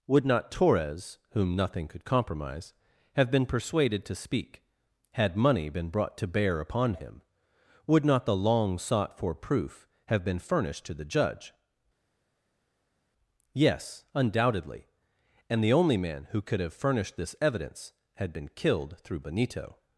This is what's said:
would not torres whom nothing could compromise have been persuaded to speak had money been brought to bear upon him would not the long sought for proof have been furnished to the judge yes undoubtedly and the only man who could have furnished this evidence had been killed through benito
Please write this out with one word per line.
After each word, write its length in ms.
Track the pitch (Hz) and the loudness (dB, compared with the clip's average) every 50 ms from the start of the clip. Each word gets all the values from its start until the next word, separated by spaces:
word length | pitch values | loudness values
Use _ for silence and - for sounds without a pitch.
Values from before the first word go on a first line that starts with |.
| _ | _
would 180 | - 131 143 135 | 4 4 4 4
not 260 | 135 123 110 - - | 4 2 2 0 -4
torres 680 | - - 185 170 120 87 78 73 73 90 - - - _ _ _ | 0 4 4 6 6 4 2 -2 -6 -10 -12 -16 -18 _ _ _
whom 260 | - 113 98 90 87 | -2 0 0 2 2
nothing 320 | 95 95 90 - 92 80 | 0 -2 -2 -2 -8 -8
could 180 | 73 - 85 _ | -8 -12 -16 _
compromise 680 | - 131 127 120 - 82 76 73 67 67 80 - - _ _ _ _ _ _ _ _ _ | 0 0 0 0 -2 -6 -8 -6 -8 -10 -12 -14 -16 _ _ _ _ _ _ _ _ _
have 160 | 143 135 120 | 0 0 2
been 160 | 135 135 131 | 2 0 2
persuaded 600 | 123 131 120 - - - 160 143 120 104 101 - | 2 -2 -4 -4 -2 0 0 2 2 0 -4 -4
to 100 | - 95 | -6 -10
speak 480 | - - - 160 113 - _ - _ _ _ _ _ _ _ _ _ _ _ | -10 -6 -4 -4 -4 -4 _ -18 _ _ _ _ _ _ _ _ _ _ _
had 240 | _ - 107 98 82 | _ -2 0 0 2
money 340 | 104 120 143 131 92 76 76 | 2 2 2 2 2 -2 -4
been 200 | 73 87 85 82 | -6 -6 -6 -4
brought 280 | 85 107 101 - - | -2 -4 -4 -4 -6
to 100 | - 113 | -8 -8
bear 320 | 90 - 107 104 95 87 78 | -2 0 0 2 2 0 -2
upon 360 | 78 - - 117 127 120 98 | -4 -4 -2 -2 0 0 -2
him 260 | - 71 55 52 - _ _ _ _ _ _ _ _ _ _ _ _ _ | -4 -8 -16 -16 -20 _ _ _ _ _ _ _ _ _ _ _ _ _
would 180 | - 156 160 139 | 4 4 6 8
not 200 | 147 139 123 - | 6 6 4 4
the 100 | - 104 | 2 2
long 440 | 95 95 110 117 117 107 98 90 87 | 4 4 4 4 4 4 2 0 -2
sought 380 | - - 127 107 98 - - | -2 0 2 2 2 -2 -4
for 180 | - - 87 80 | -4 -4 -4 -4
proof 520 | - - - 151 117 80 - - - _ _ _ _ _ | -4 -4 -2 0 0 0 -4 -10 -18 _ _ _ _ _
have 160 | - 113 101 87 | -2 -2 0 0
been 160 | 98 92 90 | -2 -4 -4
furnished 460 | - - 185 165 107 71 76 - _ | -2 0 0 0 0 -2 -6 -8 _
to 80 | - 87 | -12 -10
the 120 | 73 76 | -10 -10
judge 480 | 73 - 151 127 78 55 95 - - _ _ _ _ _ _ _ _ _ _ _ _ _ _ _ _ _ _ _ _ _ _ _ _ _ _ _ _ _ _ _ _ _ _ _ _ _ _ _ _ _ | -2 0 0 0 0 -2 -6 -14 -20 _ _ _ _ _ _ _ _ _ _ _ _ _ _ _ _ _ _ _ _ _ _ _ _ _ _ _ _ _ _ _ _ _ _ _ _ _ _ _ _ _
yes 520 | 127 151 135 82 73 - - - - _ _ _ | 2 2 2 2 0 -8 -16 -18 -18 _ _ _
undoubtedly 720 | 143 131 113 98 113 117 127 113 92 76 73 57 58 - _ _ _ _ _ _ _ _ _ _ _ _ _ | 0 0 0 2 2 0 2 0 -2 -6 -8 -14 -16 -18 _ _ _ _ _ _ _ _ _ _ _ _ _
and 140 | 117 113 110 | 0 2 4
the 100 | 107 123 | 4 4
only 240 | 160 180 160 123 | 4 4 4 2
man 300 | 95 90 82 78 69 73 - | 2 0 -2 -6 -8 -10 -6
who 100 | - 107 | -6 -6
could 180 | - - 120 98 | -4 -2 -4 -4
have 140 | 90 82 - | -4 -6 -6
furnished 420 | - - 139 135 117 98 - - | -4 -2 0 0 0 -2 -4 -6
this 200 | - 85 - - _ | -8 -8 -8 -6 _
evidence 540 | 151 151 120 95 76 62 - - - - _ _ _ _ _ | -2 -2 -2 -2 -8 -8 -12 -16 -20 -20 _ _ _ _ _
had 180 | - 104 87 76 | -8 -8 -6 -6
been 160 | 82 71 71 | -10 -12 -12
killed 500 | _ - - 165 117 82 69 73 82 - _ | _ -2 0 0 0 0 -4 -8 -12 -18 _
through 160 | - 92 73 | -8 -8 -8
benito 600 | 69 73 78 104 123 - - 80 - - - _ _ _ _ | -8 -6 -2 -2 -2 -2 -4 -12 -12 -12 -18 _ _ _ _